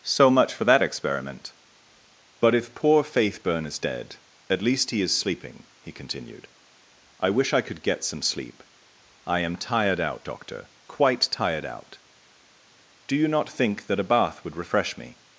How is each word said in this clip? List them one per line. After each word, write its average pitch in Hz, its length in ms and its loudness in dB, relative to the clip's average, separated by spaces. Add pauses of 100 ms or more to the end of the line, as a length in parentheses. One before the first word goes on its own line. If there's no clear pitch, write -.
"So - 260 6
much 131 240 4
for - 120 -4
that 123 160 6
experiment. 69 720 -4 (840)
But 117 160 6
if 117 180 -2
poor 151 300 4
Faithburn 92 640 0
is 73 140 -10
dead, 62 380 -6 (320)
at 92 120 2
least 127 300 0
he 107 100 0
is 90 140 0
sleeping," 65 520 -6 (120)
he 82 120 -14
continued. 62 560 -12 (720)
"I 95 100 0
wish 120 240 0
I 131 80 4
could 90 220 -12
get 92 200 0
some 76 180 -6
sleep. - 420 -6 (600)
I 87 160 0
am 85 140 -2
tired 101 440 0
out, 73 260 -4
Doctor, - 460 -12 (180)
quite 127 420 2
tired 80 360 -2
out! 58 320 -12 (1080)
Do 135 80 -2
you 156 120 2
not 151 200 0
think 104 380 -2
that 98 140 0
a 98 40 -2
bath 101 400 2
would 78 120 -8
refresh 87 400 -2
me?" - 220 -16 (200)